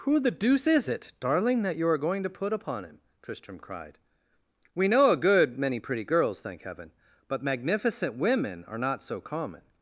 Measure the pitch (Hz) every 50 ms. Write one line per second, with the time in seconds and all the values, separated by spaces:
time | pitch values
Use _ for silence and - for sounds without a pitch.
0 | - 269 294 302 254 254 170 - 202 240 277 262 - 311 320 294 - 131 117 -
1 | - - _ _ 123 123 143 170 208 240 254 240 208 190 160 156 165 165 160 143
2 | 143 165 190 196 190 185 190 - 190 202 220 208 - - 127 107 92 85 - -
3 | _ _ _ _ - - 110 - - - 95 82 - - 95 87 78 76 - _
4 | _ _ _ _ _ _ _ _ _ _ _ _ _ _ _ 170 190 196 220 262
5 | 285 254 180 131 139 185 202 190 160 131 120 131 139 135 127 117 - - 131 113
6 | 104 - 156 170 147 113 98 - - 104 90 85 - 95 87 82 85 80 _ _
7 | _ _ _ _ _ _ 135 117 131 139 135 123 120 147 202 214 - 247 - -
8 | 185 139 110 123 151 220 247 - 127 104 90 85 85 - 107 113 127 135 135 117
9 | - - 117 95 - - 151 160 160 107 80 - _ _ _ _